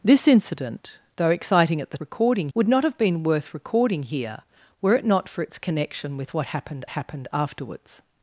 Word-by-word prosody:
This 275 +7 +7
incident, 300 - +2 0.2
though 170 -2 +2
exciting 170 -1 +3
at 140 - -8
the - - -8
recording, 195 - 0
would 230 -1 +2
not 260 +3 +4
have 315 -5 0
been 175 -8 +1
worth 155 -2 0
recording 195 - 0
here 125 -5 -6 0.4
were 195 +5 +5
it 255 - -2
not 195 -4 +2
for 170 - -6
its - - -7
connection 150 -4 -4
with 135 +3 -9
what 155 -3 -2
happened 145 -2 -7
happened 145 -3 -8
afterwards. 150 -1 -6
165 Hz, 180 wpm, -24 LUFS, 150-225 Hz, 0.4 s, This